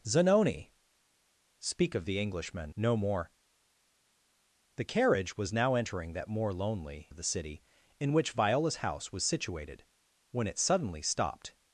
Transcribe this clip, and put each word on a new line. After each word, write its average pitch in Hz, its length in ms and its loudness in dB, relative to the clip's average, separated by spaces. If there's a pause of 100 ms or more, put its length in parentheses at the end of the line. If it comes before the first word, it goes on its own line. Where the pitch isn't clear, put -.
"Zanoni! 180 680 4 (840)
Speak - 340 0
of 90 120 -2
the 95 120 0
Englishman 90 580 -4
no 113 220 2
more." 98 340 0 (1400)
The 117 100 -4
carriage 185 520 2
was 98 160 -2
now 123 220 4
entering 92 380 -2
that 85 140 -6
more 107 240 0
lonely 87 600 -4
of 73 80 -20
the 85 60 -12
city 78 400 -4 (380)
in 143 120 0
which 156 200 2
Viola's 120 460 2
house 78 340 -6
was 95 100 -6
situated, 76 600 -4 (480)
when 117 160 0
it - 100 -4
suddenly 117 420 0
stopped. - 540 -4 (200)